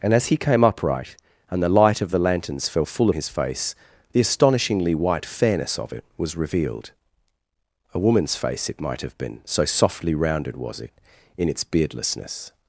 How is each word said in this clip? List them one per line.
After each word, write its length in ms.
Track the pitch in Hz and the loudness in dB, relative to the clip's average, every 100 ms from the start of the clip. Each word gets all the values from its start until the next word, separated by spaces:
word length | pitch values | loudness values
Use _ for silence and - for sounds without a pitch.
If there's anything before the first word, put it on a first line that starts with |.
And 120 | 104 | 4
as 140 | 117 - | 2 4
he 100 | 156 | 0
came 260 | - 120 | 2 6
upright 520 | 117 - 82 65 64 - _ _ _ | 6 4 -2 -2 -6 -18 _ _ _
and 120 | 90 | -2
the 80 | 87 | 4
light 320 | 101 107 104 | 6 6 4
of 100 | 90 | 0
the 80 | 90 | 2
lanterns 500 | 90 90 - 69 - | 2 0 -4 -8 -4
fell 160 | 82 | -2
full 240 | 76 - 110 | -2 0 2
his 160 | 80 - | 2 -4
face 460 | - 65 64 - - _ _ _ | -4 -4 -4 -10 -12 _ _ _
the 80 | 120 | 0
astonishingly 760 | 117 - 139 127 - 101 87 | 0 4 2 2 0 0 0
white 300 | 80 90 82 | 0 0 -2
fairness 540 | - - 117 90 65 - | -6 0 0 0 -4 -8
of 140 | 57 | -8
it 120 | 58 _ - | -12 _ -6
was 160 | 82 | -6
revealed, 560 | 82 80 90 71 55 - _ _ _ _ _ _ _ _ _ _ | -4 -2 -2 -2 -6 -14 _ _ _ _ _ _ _ _ _ _
a 40 | 90 | 0
woman's 360 | 104 113 73 | 4 4 0
face 340 | - 62 65 - | -4 -4 -4 -8
it 120 | - | -6
might 220 | 73 62 | -6 -6
have 140 | 64 _ | -10 _
been, 200 | 64 55 | -10 -10
so 200 | - - | -6 -2
softly 520 | 76 - 98 - 85 76 | 0 2 2 2 -2 0
rounded 400 | 80 78 65 65 | 0 -2 -4 -8
was 240 | 60 - | -10 -10
it 100 | 57 _ _ _ _ - | -16 _ _ _ _ -2
in 100 | 85 | -2
its 140 | 71 | -2
beardlessness. 880 | - 85 76 62 - - 50 - - _ | -2 0 0 -2 -6 -6 -10 -14 -16 _